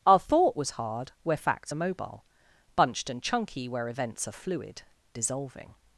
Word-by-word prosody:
Our 190 0 +11
thought 320 - +5
was 145 -2 -1
hard 115 +2 -6
where 160 -2 +1
facts 145 - -1
are - - -4
mobile; 180 +4 -4 0.5
bunched - - +4
and 125 -2 -6
chunky 195 - -2
where 120 -1 -3
events 120 -1 -4
are - - -11
fluid, - - -7 0.3
dissolving. 130 +3 -3
135 Hz, 160 wpm, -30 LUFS, 120-170 Hz, 0.5 s, Our